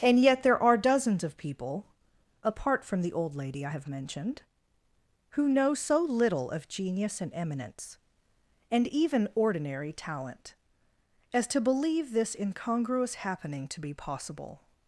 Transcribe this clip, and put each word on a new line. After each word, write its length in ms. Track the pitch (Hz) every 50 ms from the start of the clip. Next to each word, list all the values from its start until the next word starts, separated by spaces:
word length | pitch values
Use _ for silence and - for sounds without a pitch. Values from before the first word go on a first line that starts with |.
And 180 | 233 247 247 247
yet 240 | 254 269 262 262 -
there 180 | 262 240 -
are 160 | - 240 240
dozens 460 | 220 196 254 269 277 254 233 208 170 -
of 140 | 156 -
people, 480 | - - 147 139 - 123 127 143 190 - _ _ _ _ _ _ _ _ _ _ _ -
apart 400 | 214 214 - - 277 269 - -
from 180 | - 208 185
the 120 | 170 175 -
old 220 | 160 165 160 143
lady 280 | 143 139 135 135 143 139
I 60 |
have 200 | 139 151 151 143
mentioned, 560 | 147 139 135 135 135 - 143 147 226 294 - - _ _ _ _ _ _ _ _ _ _ _ _ _ _ _ _ _
who 180 | - 294 294 285
know 260 | 269 277 269 277 294
so 260 | - - - 294 320 349
little 460 | 311 247 233 240 226 180 139 127 -
of 180 | - 160 - _
genius 520 | - - 190 185 185 190 208 208 - -
and 120 | 180 143 -
eminence, 640 | 170 170 160 143 135 120 - - - - - - _ _ _ _ _ _ _ _ _ _ _ _ _ _ _
and 160 | 220 240 240
even 400 | - - 294 320 311 285 240 208 208 -
ordinary 560 | 226 220 220 196 160 147 143 139 135 147 151
talent, 640 | 156 - - - 156 139 131 127 - _ _ - - _ _ _ _ _ _ _ _ _ _ _ _ _ _ _ -
as 140 | 247 233 -
to 120 | - 285
believe 520 | 220 254 262 269 285 330 320 330 311 262 220
this 220 | 226 226 - - -
incongruous 760 | 208 202 185 - - 240 226 240 233 240 254 254 247 240 -
happening 520 | - - 196 185 - - 151 143 139 135
to 140 | 143 - -
be 120 | 151 147 147
possible. 680 | - - - 143 131 - - 147 147 - - 139 - _ _ _ _ _